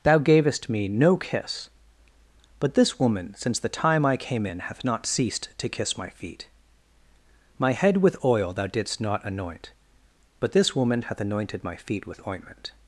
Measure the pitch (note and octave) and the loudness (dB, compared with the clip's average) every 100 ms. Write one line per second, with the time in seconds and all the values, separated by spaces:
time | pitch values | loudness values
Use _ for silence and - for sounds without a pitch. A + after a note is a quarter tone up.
0 | D3 D#3 D3 D#3 D3 - - A2 G2 G#2+ | 6 6 8 6 6 -2 -4 -2 0 4
1 | D#3+ F#3+ - A#2+ - - - _ _ _ | 4 4 0 -6 -4 -12 -12 _ _ _
2 | _ _ _ _ _ - C#3+ B3+ B3 - | _ _ _ _ _ -4 0 4 4 4
3 | B2+ G2+ F2+ G2+ B2+ A2 A#2 - D#3+ D#3 | 0 0 -6 -6 -4 -4 -6 0 2 2
4 | C#3+ C3 - A#2+ G2+ F2+ - - B2+ A2+ | 2 0 -4 -4 -4 -6 -10 -6 -4 -4
5 | - - B2 - - - A#2+ - G#2 - | -4 -2 -2 -4 -10 -8 -8 -4 -6 -6
6 | F2+ - F2 - - _ _ _ _ _ | -10 -12 -14 -14 -20 _ _ _ _ _
7 | _ _ _ _ _ _ C3 B2+ G3 G3 | _ _ _ _ _ _ -2 2 2 4
8 | F#3 - C3 A2+ F2+ F#2 G2 A2+ G2 - | 2 2 2 2 0 -4 -4 -4 -4 -4
9 | G#2+ G#2 G#2 F#2+ F2+ D#2+ - _ _ _ | -4 -4 -4 -6 -8 -10 -20 _ _ _
10 | _ _ _ _ A#2+ F#3+ G3 C#3 A#2+ A#2+ | _ _ _ _ 2 2 2 2 2 0
11 | A2+ A2 G2+ G#2 G#2 F#2+ F#2 F2 - G#2 | -2 -6 -2 -2 -4 -6 -8 -10 -6 -6
12 | - - - F#2 - - - _ | -6 -12 -10 -10 -12 -18 -18 _